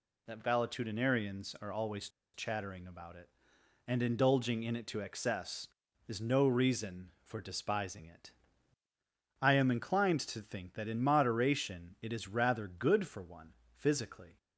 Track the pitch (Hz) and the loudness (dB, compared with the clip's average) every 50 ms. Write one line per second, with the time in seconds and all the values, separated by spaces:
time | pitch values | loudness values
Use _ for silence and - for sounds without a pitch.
0 | _ _ _ _ _ - 113 110 - 120 120 120 117 110 - - 117 110 107 110 | _ _ _ _ _ -14 -14 -4 0 2 2 2 2 0 -2 -4 -4 -2 0 2
1 | 123 135 127 113 104 101 95 98 101 - - - 107 104 95 110 113 107 104 101 | 2 4 4 2 0 -2 -4 -6 -8 -8 -10 -8 -8 -6 -4 -2 -2 -2 -4 -6
2 | - - _ _ _ _ _ - - 117 110 107 98 98 92 90 90 92 87 87 | -8 -10 _ _ _ _ _ -8 -4 -2 -2 -2 -4 -6 -8 -10 -12 -12 -12 -14
3 | 85 85 85 87 87 _ _ _ _ _ _ _ _ _ _ _ _ - 127 123 | -14 -14 -14 -16 -18 _ _ _ _ _ _ _ _ _ _ _ _ -2 0 2
4 | 120 120 117 104 131 131 135 135 117 123 120 113 113 117 117 120 110 - - 107 | 2 2 4 4 6 6 6 4 2 0 -2 -2 -2 -4 -4 -4 -6 -6 -6 -6
5 | 101 95 - - - 123 110 95 90 - - - - - _ _ _ _ _ _ | -6 -6 -8 -4 -2 -2 -2 -2 -6 -8 -10 -12 -12 -16 _ _ _ _ _ _
6 | _ - 110 95 110 113 127 135 143 135 123 120 127 131 123 104 107 98 90 90 | _ -10 -8 -6 -2 2 4 4 6 6 4 4 4 4 2 0 -4 -8 -8 -12
7 | 92 90 _ _ _ - - 107 - 98 90 - - - 104 104 101 92 - - | -14 -16 _ _ _ -10 -10 -10 -8 -8 -8 -6 -2 -2 -2 -2 -2 -4 -8 -12
8 | 80 82 85 90 - - _ _ _ _ _ _ _ _ _ _ _ _ _ _ | -16 -16 -18 -20 -20 -20 _ _ _ _ _ _ _ _ _ _ _ _ _ _
9 | _ _ _ _ _ _ _ _ 131 135 139 139 131 127 123 117 - - 185 196 | _ _ _ _ _ _ _ _ 4 6 6 6 6 4 2 0 -2 0 2 2
10 | 202 190 170 139 - - - 113 101 - - 98 92 90 _ 110 107 107 113 113 | 4 4 2 0 -2 -6 -8 -10 -10 -8 -10 -10 -10 -10 _ -6 -4 -4 -2 0
11 | 123 139 147 151 135 120 113 117 123 139 143 139 - - 92 85 85 85 92 _ | 2 4 6 6 4 4 4 4 4 2 2 0 -2 -6 -8 -10 -12 -16 -16 _
12 | - 113 117 110 - 98 101 117 120 123 123 113 104 92 90 87 - 156 196 214 | -8 -6 -6 -6 -6 -2 0 2 4 4 2 0 -4 -8 -8 0 4 4 4 4
13 | 185 - - 104 90 85 87 80 80 80 - _ _ _ _ _ - 143 147 131 | 2 -2 -8 -12 -12 -12 -14 -18 -18 -20 -20 _ _ _ _ _ 2 2 2 2
14 | 113 - - - 92 82 - _ _ _ _ | -2 -8 -10 -18 -18 -20 -20 _ _ _ _